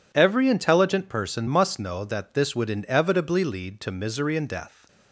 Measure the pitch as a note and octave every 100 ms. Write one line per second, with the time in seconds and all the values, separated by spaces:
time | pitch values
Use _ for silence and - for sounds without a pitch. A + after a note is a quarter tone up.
0 | _ C#3+ F3+ A#3 C4 G3+ - E3+ F#3 G3
1 | F#3+ A2+ F#2+ - A2+ D#3 F#3+ - G2 F2+
2 | G#2 A2 - - C#3+ A#2+ A2 G2+ G2 C3+
3 | E3 F#3 D#3+ F3+ E3+ F#2+ F#2 G#2+ - F#2
4 | G#2+ A#2 D3 D#3 C#3 F#2 - _ _ _
5 | _